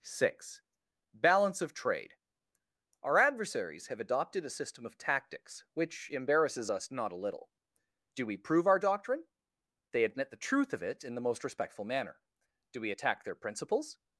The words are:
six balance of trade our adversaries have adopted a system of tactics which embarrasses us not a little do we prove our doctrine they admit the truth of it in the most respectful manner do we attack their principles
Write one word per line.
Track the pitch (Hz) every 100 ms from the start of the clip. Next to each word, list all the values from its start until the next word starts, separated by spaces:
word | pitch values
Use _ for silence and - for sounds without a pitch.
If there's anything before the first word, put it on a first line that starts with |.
six | - - 123 - - - _ _ _ _ _
balance | 110 160 190 202 180
of | 160
trade | - 123 80 - - _ _ _ _ _ _ _ _
our | 139 170
adversaries | 277 254 208 120 87 76 -
have | 113
adopted | 107 127 170 196
a | 143
system | - 139 -
of | 117 _
tactics | - 135 _ - - - _
which | - 160 - -
embarrasses | 139 131 151 147 123 107
us | 98 -
not | 135 107
a | 90
little | 101 - - _ _ _ _ _ _
do | - 113
we | 101
prove | - 160 180
our | 190
doctrine | 202 202 - 285 - _ _ _ _ _ _
they | 120
admit | 110 - 139
the | 110
truth | - 277 277
of | -
it | 87 131
in | 131
the | 120
most | 123 117
respectful | 135 - 104 -
manner | 104 131 101 - _ _ _ _ _
do | 123
we | 110
attack | 98 135 104
their | - 85
principles | 110 104 151 240 311 - _